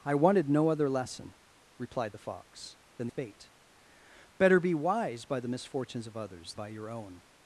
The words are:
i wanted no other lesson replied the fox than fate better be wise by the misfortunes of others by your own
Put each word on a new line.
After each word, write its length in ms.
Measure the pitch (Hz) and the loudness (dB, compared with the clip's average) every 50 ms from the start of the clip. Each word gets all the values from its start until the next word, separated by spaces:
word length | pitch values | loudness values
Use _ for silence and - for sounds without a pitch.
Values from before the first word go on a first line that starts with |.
| _ | _
i 120 | 143 143 | 2 4
wanted 340 | 143 151 185 202 190 151 139 | 6 6 6 6 4 4 4
no 200 | 143 151 156 160 | 4 4 4 4
other 200 | 160 151 147 139 | 2 2 0 0
lesson 460 | 135 131 123 113 - - - 92 - _ _ _ _ _ _ _ _ | 0 -2 -4 -4 -10 -14 -14 -16 -18 _ _ _ _ _ _ _ _
replied 360 | - 123 - - 131 117 107 | -12 -12 -8 -6 -6 -6 -6
the 80 | 101 104 | -8 -10
fox 580 | - 107 95 92 - _ - - - - - _ _ _ _ | -12 -12 -12 -12 -14 _ -18 -18 -18 -18 -18 _ _ _ _
than 100 | - 120 | -10 -10
fate 440 | 120 - - 135 104 - _ - - _ _ _ _ _ _ _ - - - - - - - - - _ _ | -8 -6 -8 -10 -10 -14 _ -20 -20 _ _ _ _ _ _ _ -20 -20 -20 -20 -20 -20 -20 -20 -20 _ _
better 220 | 190 185 185 180 | 6 8 8 6
be 140 | 165 180 170 | 6 2 0
wise 520 | 151 147 175 202 233 220 151 117 117 - | 2 0 0 0 0 -2 -4 -6 -8 -6
by 140 | - 139 127 | -4 -4 -4
the 80 | 120 120 | -2 -4
misfortunes 600 | 127 123 - - - 135 127 - - 123 110 113 | -6 -6 -8 -6 -6 -6 -6 -4 -8 -10 -10 -8
of 80 | 107 | -10
others 380 | 113 107 98 95 85 82 - - | -10 -10 -10 -12 -16 -16 -16 -12
by 160 | - 104 104 | -12 -12 -10
your 200 | 110 110 107 107 | -10 -12 -12 -10
own 340 | 117 117 107 95 90 87 _ _ _ _ _ | -10 -12 -12 -14 -16 -20 _ _ _ _ _